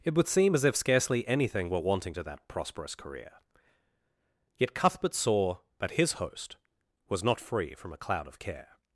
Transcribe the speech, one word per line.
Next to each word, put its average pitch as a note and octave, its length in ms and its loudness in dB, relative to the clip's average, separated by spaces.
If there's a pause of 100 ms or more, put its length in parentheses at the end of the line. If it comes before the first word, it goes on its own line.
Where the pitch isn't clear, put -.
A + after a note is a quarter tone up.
It D#3+ 120 -2
would E3 120 6
seem F#3+ 280 4
as C3+ 80 4
if C#3 120 4
scarcely B2+ 520 2
anything A2+ 420 0
were F2+ 100 2
wanting F#2 360 0
to E2+ 80 -6
that D2 240 -10
prosperous - 480 -8
career. C#2 380 -12 (1200)
Yet - 160 0
Cuthbert - 400 0
saw G2+ 440 2 (220)
that F#2+ 120 -4
his E3 220 2
host - 440 -8 (500)
was F#2+ 160 -2
not A#2 180 2
free E2+ 340 -4
from E2+ 180 -14
a D2 40 -14
cloud D#2+ 300 -4
of - 120 -20
care. - 380 -12 (180)